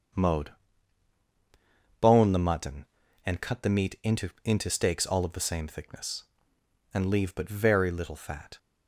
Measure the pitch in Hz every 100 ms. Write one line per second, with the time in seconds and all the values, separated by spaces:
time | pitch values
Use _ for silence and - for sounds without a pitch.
0 | _ - 90 80 73 _ _ _ _ _
1 | _ _ _ _ _ _ _ _ _ _
2 | 113 117 104 92 87 80 71 71 - _
3 | _ _ - 87 - 120 101 101 95 -
4 | 110 110 92 _ - 107 92 - 98 85
5 | - 95 87 - - 85 78 - - -
6 | - - _ _ _ _ _ _ _ 101
7 | 95 101 95 - 90 104 113 101 92 87
8 | 82 76 - 73 - - _ _